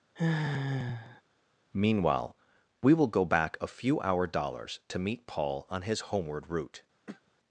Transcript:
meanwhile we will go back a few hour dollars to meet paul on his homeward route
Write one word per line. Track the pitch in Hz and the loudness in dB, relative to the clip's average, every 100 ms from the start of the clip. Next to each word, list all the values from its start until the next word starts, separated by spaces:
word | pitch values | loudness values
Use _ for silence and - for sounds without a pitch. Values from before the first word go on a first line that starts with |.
| _ - 165 156 151 139 135 135 123 117 113 - _ _ _ _ _ | _ -2 0 2 0 -2 -2 -2 -4 -6 -10 -20 _ _ _ _ _
meanwhile | 98 107 107 80 65 60 - _ _ _ _ | 0 2 4 2 2 -2 -12 _ _ _ _
we | 127 | 6
will | 165 135 | 6 6
go | 104 | 4
back | 87 85 80 - | 4 2 2 -4
a | - | -10
few | - 123 156 | -4 -2 0
hour | 95 90 87 | 0 0 0
dollars | 82 71 62 57 - _ | 0 -2 -6 -10 -14 _
to | 92 | -4
meet | 95 120 - | -4 -4 -6
paul | - 73 69 - | -4 -2 -4 -6
on | 92 | -8
his | 90 110 | -4 -4
homeward | - 104 78 73 73 | -2 -4 -4 -8 -4
route | 82 69 - _ _ - - _ _ _ | -4 -4 -14 _ _ -18 -18 _ _ _